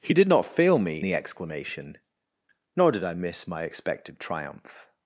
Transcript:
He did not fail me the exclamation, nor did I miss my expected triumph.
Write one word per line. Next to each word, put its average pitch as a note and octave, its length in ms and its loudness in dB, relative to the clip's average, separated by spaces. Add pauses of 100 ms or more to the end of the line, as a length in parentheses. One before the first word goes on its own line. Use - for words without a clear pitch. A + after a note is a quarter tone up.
He - 120 0
did G3 120 6
not E3+ 200 4
fail F3 320 4
me E2 220 -2
the F#2+ 100 0
exclamation, D2+ 840 -8 (760)
nor F3 160 6
did G2+ 100 -2
I F2 120 -4
miss F2 340 -6
my E2 160 -6
expected - 560 -8
triumph. - 680 -10 (180)